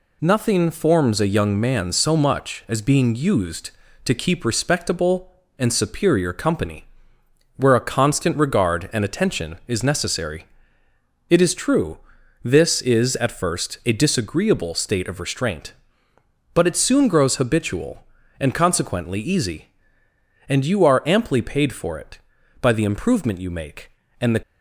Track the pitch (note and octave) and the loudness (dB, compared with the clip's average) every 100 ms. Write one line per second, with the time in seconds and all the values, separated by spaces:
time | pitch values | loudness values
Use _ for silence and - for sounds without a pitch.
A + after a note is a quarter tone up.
0 | _ _ D#3 G#3+ - F#3 E3+ - D#3 E3 | _ _ 0 0 2 0 0 0 2 4
1 | C3 G#2 G#2 G#2 G#2 G2+ A#2+ B2+ F2+ - | 4 2 2 2 2 0 0 -2 -2 -2
2 | D3+ D#3+ C#3+ E2+ - - - A2 G#2 C#3 | 0 2 2 0 -6 -14 -6 -4 2 4
3 | B2 A2+ F3 D#3+ E2+ D#2+ - - - - | 4 0 0 0 -2 -8 -14 -20 -20 -8
4 | - B2 - F3 A#2 - - F3+ - F3 | -2 0 0 0 -2 -4 -2 -2 -2 0
5 | F3+ F#3 - _ _ - B2 - G2+ - | 0 0 -4 _ _ -4 -2 0 -4 0
6 | G3 A2+ F2 - D#3 E3 E2+ D#2 - - | 0 2 -2 -4 -4 -2 -6 -8 -20 -20
7 | - _ _ _ _ - C3+ B2 - - | -20 _ _ _ _ 0 4 4 2 2
8 | C#3 D3 F3 D3 D3 A#2 F2+ E2+ F#2+ A2 | 2 2 -2 0 0 2 2 0 -4 -4
9 | G2+ - F#3+ - D#2 E2 - A#2 B2+ D3 | -4 -2 -4 -2 -10 -12 -6 -2 0 -2
10 | A2 - D#2+ D#2+ - _ _ _ _ _ | -4 -4 -6 -10 -16 _ _ _ _ _
11 | _ _ _ E3+ F3 - - B3 E2 D#2+ | _ _ _ 4 4 0 0 0 0 -8
12 | - _ _ _ A#2+ C#3 E3 - B2+ A2+ | -20 _ _ _ 4 4 4 0 2 2
13 | B2 - A#2+ - F2+ F2 - - B2 A2 | 2 -2 -4 -4 -6 -4 -8 -6 -4 0
14 | D3+ - G#2+ D#3+ G#3+ F3 E2+ E2 - G2 | 0 0 -2 -2 0 0 -2 -6 -4 -4
15 | F2+ F2 E2+ - B2 D2+ - - _ _ | -4 -8 -10 -6 -6 -6 -14 -20 _ _
16 | _ _ _ _ _ - F3 - - C4+ | _ _ _ _ _ 2 2 0 2 4
17 | C4+ E3 C3+ - B2+ D#3+ - F2 C#2 - | 4 4 2 0 0 0 -2 -8 -10 -14
18 | _ _ _ _ C#3 - E3+ E3+ C3+ F2+ | _ _ _ _ -4 0 0 0 -2 -4
19 | D#2+ G2 A2 F#3+ G2+ D#2 _ _ _ _ | -4 -6 -2 -2 -2 -8 _ _ _ _
20 | _ _ _ _ - C#3 C#3 G3+ D#3 B2+ | _ _ _ _ -2 0 0 4 4 4
21 | D3+ G#3 A#3 B2+ - C#3+ C#3+ - E2+ D#2 | 4 0 2 -2 0 -2 -2 -2 -8 -10
22 | - - _ _ _ _ B2+ A2 G#2 G#2 | -14 -20 _ _ _ _ 0 2 0 0
23 | - B3 B2 F2+ F#2 E2+ D2+ - - _ | 0 0 0 -4 -6 -8 -10 -16 -20 _
24 | _ _ A#2+ A2+ - _ | _ _ 0 0 -4 _